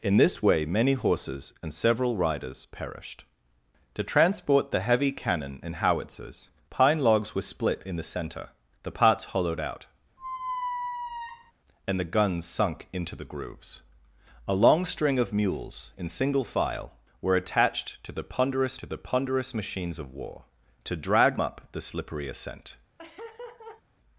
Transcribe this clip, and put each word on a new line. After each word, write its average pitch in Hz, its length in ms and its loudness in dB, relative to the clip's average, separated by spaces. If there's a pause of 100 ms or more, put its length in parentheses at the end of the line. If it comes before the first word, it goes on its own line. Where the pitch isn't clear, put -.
In 101 140 6
this 156 240 6
way 85 240 4
many 110 280 2
horses 90 680 -2
and 78 120 -6
several 117 440 2
riders 78 480 -2
perished. - 600 -12 (680)
To 104 100 -4
transport 151 680 2
the 98 80 2
heavy 123 320 2
cannon 76 500 -4
and 82 140 -6
howitzers, 80 760 -2 (200)
pine 147 300 2
logs 110 360 4
were 95 80 0
split - 420 -2
in 90 120 -4
the 80 120 -4
center, 80 400 -6 (340)
the 90 80 -6
parts 110 340 4
hollowed 85 340 -2
out, 73 260 -6 (2000)
and 95 140 -2
the 82 100 -6
guns 95 340 0
sunk - 480 -2
into 87 220 -6
the 69 120 -12
grooves. 64 560 -10 (680)
A 98 60 2
long 135 300 6
string 139 340 0
of 113 140 2
mules, 82 640 -2
in 87 120 -6
single 135 360 0
file, 57 480 -2 (280)
were 92 160 4
attached - 680 2
to - 100 -12
the - 120 -6
ponderous 131 560 0
to - 100 -12
the - 120 -6
ponderous 131 560 -2
machines 90 440 -4
of 69 140 -8
war, 62 320 -10 (400)
to 90 120 -2
drag 110 440 4
up - 340 -4
the 82 80 -6
slippery 78 460 -4
ascent. - 500 -8 (1400)